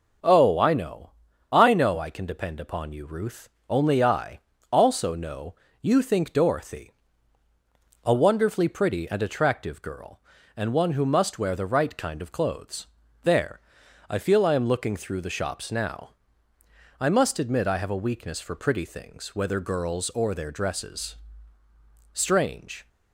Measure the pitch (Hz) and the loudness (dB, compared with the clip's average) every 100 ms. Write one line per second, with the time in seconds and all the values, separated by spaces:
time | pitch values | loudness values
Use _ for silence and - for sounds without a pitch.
0 | _ _ 165 180 120 82 127 143 80 58 | _ _ 6 8 6 6 2 2 -4 -12
1 | - _ _ _ _ 151 233 202 120 92 | -20 _ _ _ _ 6 6 6 2 0
2 | 80 - 90 82 90 76 76 85 76 76 | -6 -8 -8 -6 -8 -8 -8 -8 -6 -10
3 | 73 80 110 - - _ - 123 151 135 | -10 -8 -8 -10 -20 _ -2 0 4 4
4 | 123 85 55 - _ _ _ 139 247 247 | 4 2 -4 -16 _ _ _ 4 4 4
5 | 92 85 80 69 76 - _ _ 165 262 | -4 -4 -8 -10 -12 -16 _ _ 2 2
6 | 262 196 165 - 170 76 - 71 67 _ | 4 0 0 2 2 0 -8 -16 -16 _
7 | _ _ _ _ _ _ _ _ _ _ | _ _ _ _ _ _ _ _ _ _
8 | 117 120 175 220 214 - 170 - 196 87 | 2 6 6 4 0 2 -2 2 0 0
9 | 82 101 101 - 151 123 85 - - 69 | -4 -2 -4 0 0 0 -8 -10 -12 -12
10 | - - _ _ _ - 110 135 180 139 | -16 -20 _ _ _ -6 -2 0 0 0
11 | 135 151 190 - 98 92 95 131 151 - | 2 2 0 -2 -2 -2 0 0 0 -4
12 | 82 78 90 - 151 69 - - - _ | -10 -8 -10 -4 -4 -4 -12 -16 -16 _
13 | _ _ 170 156 76 - _ _ - - | _ _ 2 2 0 -12 _ _ -20 -20
14 | - 104 - 208 185 143 120 123 117 101 | -8 -4 2 4 4 2 2 0 -2 -6
15 | - 95 87 - 76 - - 113 98 - | -6 -6 -6 -6 -6 -6 -6 -4 -4 -6
16 | - _ _ _ _ _ _ _ - _ | -16 _ _ _ _ _ _ _ -20 _
17 | 135 214 262 - 120 127 95 95 98 98 | 0 2 2 -2 -2 0 0 -2 -4 -4
18 | 117 120 85 78 - 85 - 117 82 - | -4 -6 -8 -10 -10 -4 -2 -2 -6 -12
19 | - - - 104 98 98 87 92 87 87 | -16 -18 -10 -6 -4 -4 -4 -4 -2 -4
20 | - 120 113 87 76 76 98 - - - | -4 -2 -2 -2 -8 -4 -4 -4 -10 -12
21 | - - - - - _ _ _ _ _ | -12 -14 -20 -20 -20 _ _ _ _ _
22 | _ - - 190 113 62 - - - _ | _ -6 0 2 2 -6 -16 -18 -18 _
23 | _ | _